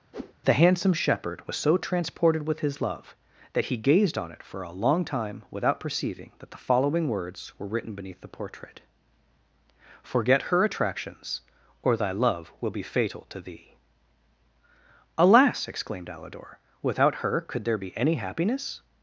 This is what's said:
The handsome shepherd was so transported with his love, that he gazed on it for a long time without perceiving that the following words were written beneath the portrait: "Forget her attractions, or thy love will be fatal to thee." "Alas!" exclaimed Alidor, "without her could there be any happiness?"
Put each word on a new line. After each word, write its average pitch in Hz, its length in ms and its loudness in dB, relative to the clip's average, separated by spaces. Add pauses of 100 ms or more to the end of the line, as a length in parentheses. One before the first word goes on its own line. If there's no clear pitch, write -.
(440)
The 131 80 6
handsome 180 400 4
shepherd 104 540 -2
was - 100 -8
so 160 220 2
transported 165 680 0
with 156 120 -2
his 143 200 -2
love, - 360 -6 (380)
that 120 120 2
he 127 120 -2
gazed 151 400 4
on 85 140 -4
it 82 120 -18
for - 180 -10
a 87 120 -10
long 131 300 2
time 110 460 -4
without 110 300 0
perceiving - 580 -6
that - 140 -18
the - 80 -18
following 147 500 2
words 92 480 -4
were 101 80 -8
written 107 300 -4
beneath 95 260 -10
the - 160 -16
portrait: - 440 -10 (1200)
"Forget 127 500 2
her 180 100 4
attractions, - 760 -4 (400)
or 120 160 2
thy 101 140 0
love 95 500 0
will 113 80 -2
be 98 140 -6
fatal 107 480 -2
to 95 100 -10
thee." 90 360 -16 (1400)
"Alas!" 214 500 6
exclaimed 92 420 -8
Alidor, 85 500 -14 (240)
"without 135 420 2
her 117 160 0
could 117 240 -6
there 113 140 0
be 95 180 -8
any 143 200 4
happiness?" 170 680 -4 (200)